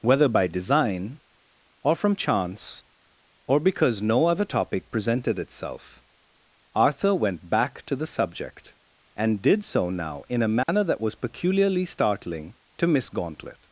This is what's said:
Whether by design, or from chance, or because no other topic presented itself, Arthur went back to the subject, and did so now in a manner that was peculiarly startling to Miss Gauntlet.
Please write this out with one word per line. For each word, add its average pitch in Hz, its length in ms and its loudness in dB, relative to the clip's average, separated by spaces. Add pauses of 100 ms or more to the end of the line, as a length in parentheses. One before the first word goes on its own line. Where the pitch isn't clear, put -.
Whether 139 240 4
by 104 200 2
design, 101 720 -2 (640)
or 156 120 2
from 202 200 0
chance, 98 680 -2 (640)
or 139 140 2
because 151 420 0
no 113 240 2
other 170 200 0
topic 101 460 -4
presented 117 480 -2
itself, - 680 -10 (680)
Arthur 147 400 4
went 92 360 -2
back 117 380 0
to 131 100 -2
the 156 100 -6
subject, - 680 -6 (380)
and 107 280 0
did 190 240 2
so 92 260 0
now 80 380 -6
in 120 120 -2
a 110 140 2
manner 175 300 2
that 165 160 -2
was 110 160 -2
peculiarly 185 680 0
startling 98 680 -2 (220)
to 170 100 0
Miss 143 220 2
Gauntlet. 82 500 -8 (140)